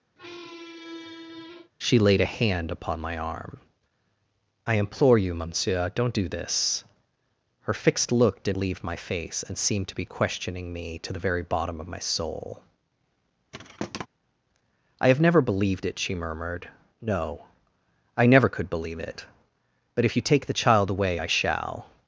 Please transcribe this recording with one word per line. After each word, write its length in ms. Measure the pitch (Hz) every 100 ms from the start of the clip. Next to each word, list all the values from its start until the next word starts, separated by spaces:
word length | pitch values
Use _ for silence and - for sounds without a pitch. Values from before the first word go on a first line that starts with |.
| _ _ 349 349 339 339 339 330 330 330 330 - - - - - - _
She 140 | - 120
laid 240 | 104 98
a 140 | 90 -
hand 340 | 113 90 82
upon 300 | 87 - 80
my 180 | 80 82
arm: 400 | 80 80 - - _ _ _ _ _ _ _ _ _ _ -
"I 80 | 110
implore 420 | 101 - 139 113
you, 160 | 92
Monsieur, 560 | 82 82 - - 90 90
don't 240 | - 120
do 160 | 113 87
this!" 540 | 82 80 - - - - _ _ _ _ _ _ _
Her 120 | -
fixed 380 | 110 - - -
look 320 | 120 117 -
did 120 | 104 98
leave 280 | 98 92
my 120 | 85 85
face, 480 | - 90 82 -
and 140 | - 95
seemed 300 | - 104 92
to 80 | -
be 100 | 90
questioning 680 | - 101 - - 90 87
me 280 | 85 85 82
to 120 | -
the 60 | 92
very 240 | 95 87
bottom 380 | 85 85 85 80
of 80 | 87
my 100 | 90
soul. 640 | - - 80 - - - _ _ _ _ _ _ _ _ _ - - - - - - _ _ _ _ _ _ _ _ _
"I 60 | 127
have 120 | 131
never 220 | 165 170
believed 420 | 123 98 101 92
it," 140 | 92 -
she 160 | -
murmured, 560 | 90 82 78 82 87 - - _ _
"No! 460 | 113 95 78 76 - _ _ _ _ _ _
I 120 | - 123
never 220 | 131 113
could 200 | - 90
believe 300 | 85 82 82
it. 260 | - - - _ _ _ _ _ _
But 100 | -
if 100 | 117
you 60 | 127
take 240 | - 147
the 160 | - -
child 300 | 131 110 98
away 280 | 95 95 85
I 100 | 82
shall." 640 | - 85 80 82 82 - _